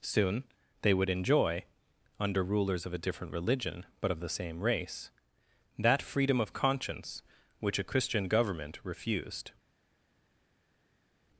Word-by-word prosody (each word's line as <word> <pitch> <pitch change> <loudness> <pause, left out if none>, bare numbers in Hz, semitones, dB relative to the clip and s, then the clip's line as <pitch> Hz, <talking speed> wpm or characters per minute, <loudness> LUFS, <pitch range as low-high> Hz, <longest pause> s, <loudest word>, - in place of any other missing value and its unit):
Soon 105 -3 +2 0.4
they 105 - +6
would 95 0 +2
enjoy, 90 0 +3 0.6
under 100 -2 +1
rulers 95 -2 0
of 90 - -6
a 90 - -4
different - - -4
religion 90 -1 -1 0.2
but 95 - +2
of 85 - -3
the 85 0 -6
same 85 0 -4
race, 115 +5 -1 0.7
that 120 +6 +5
freedom 135 -3 +2
of 110 - -3
conscience 135 0 -1 0.4
which 100 -1 0
a 100 - 0
Christian 115 -3 +1
government 95 -9 +1
refused. - - -4
100 Hz, 125 wpm, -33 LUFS, 90-120 Hz, 0.7 s, they